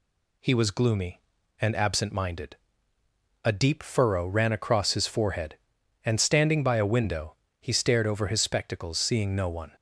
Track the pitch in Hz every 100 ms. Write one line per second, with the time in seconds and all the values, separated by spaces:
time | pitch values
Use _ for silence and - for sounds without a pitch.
0 | _ _ _ _ - 120 110 - 123 107
1 | 90 - _ _ _ _ 110 95 104 -
2 | 104 101 92 82 73 - _ _ _ _
3 | _ _ _ _ 117 98 135 156 - -
4 | 120 90 90 104 113 110 - 107 95 104
5 | - - 104 85 78 - _ _ _ _
6 | - 113 - 151 151 156 131 117 101 120
7 | 104 80 80 _ _ _ - 113 - 120
8 | 107 104 101 107 - 110 - - 85 -
9 | - 120 101 98 92 82 78 _